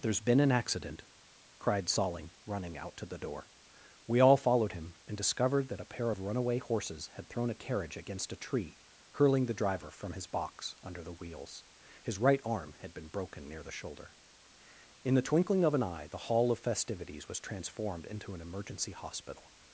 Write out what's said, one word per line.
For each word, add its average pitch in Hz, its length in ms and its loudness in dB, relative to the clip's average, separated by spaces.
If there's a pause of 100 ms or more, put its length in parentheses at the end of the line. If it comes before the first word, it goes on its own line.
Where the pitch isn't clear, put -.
"There's 110 200 2
been 120 180 6
an 143 120 6
accident," - 520 0 (540)
cried 101 300 2
Solling, 85 420 0 (160)
running 92 320 -4
out 85 200 -10
to - 100 -8
the 90 100 -8
door. 73 320 -8 (560)
We 120 160 4
all 131 160 10
followed 120 360 4
him 85 200 -8 (140)
and 107 100 -4
discovered 131 520 0
that 101 120 -6
a 107 40 -8
pair 117 260 -2
of 104 100 0
runaway 120 400 0
horses 104 560 -4
had 92 140 -12
thrown 120 220 -2
a - 100 -8
carriage 95 360 -4
against 95 360 -8
a - 100 -10
tree, 95 340 -4 (360)
hurling 135 340 6
the 113 80 -2
driver 95 380 -2
from 98 200 -8
his 92 140 -8
box, - 560 -6
under 85 220 -10
the 87 80 -10
wheels. 82 500 -12 (400)
His 101 160 -4
right 135 260 4
arm 87 360 -4
had 92 120 -12
been 78 140 -12
broken 78 400 -6
near 78 160 -10
the 67 80 -10
shoulder. - 460 -12 (880)
In 127 100 4
the 127 80 6
twinkling 180 400 4
of 151 100 6
an 131 120 2
eye 80 240 -6
the - 180 -10
hall 120 240 4
of 113 80 2
festivities 90 680 -4
was - 100 -8
transformed 95 680 -6
into 104 300 -8
an 85 60 -10
emergency 90 500 -8
hospital. - 600 -10 (220)